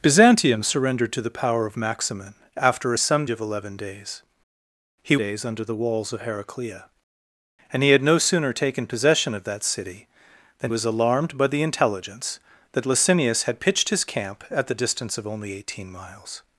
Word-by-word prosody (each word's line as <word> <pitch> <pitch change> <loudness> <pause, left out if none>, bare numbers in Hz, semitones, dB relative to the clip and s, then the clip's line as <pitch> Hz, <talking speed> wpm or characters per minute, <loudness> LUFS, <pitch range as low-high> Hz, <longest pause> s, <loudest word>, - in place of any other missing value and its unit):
Byzantium 160 - +7
surrendered 125 -2 0
to 125 - -3
the 115 - -5
power 115 -1 -1
of 105 - -15
Maximin, 110 -3 -4 0.2
after 125 0 +2
a 120 - 0
some 150 +6 +2
of 115 -1 -4
eleven 105 -2 -7
days. 100 0 -11 0.8
He - - +4
days 105 +2 -4
under 110 -2 -6
the 115 - -6
walls 110 -2 -3
of - - -8
Heraclea; 115 +1 -9 0.9
and 130 - -1
he 140 - +6
had 140 0 +7
no 160 +3 +5
sooner 155 -8 +2
taken 135 -1 -3
possession 140 +1 +2
of 100 - -7
that 105 0 -7
city - - -4 0.5
than - - -4
was 115 0 -2
alarmed 120 +7 0
by 140 0 +3
the 145 +2 -2
intelligence 115 -11 -2 0.3
that - - -3
Licinius 130 -3 +4
had 120 -1 -4
pitched 190 +1 +2
his 210 -4 +1
camp 100 +1 -7
at - - -2
the - - -5
distance - - -2
of 115 -2 -9
only 105 -1 -9
eighteen 100 -1 -11
miles. 95 +2 -14
115 Hz, 175 wpm, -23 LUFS, 105-135 Hz, 0.9 s, Byzantium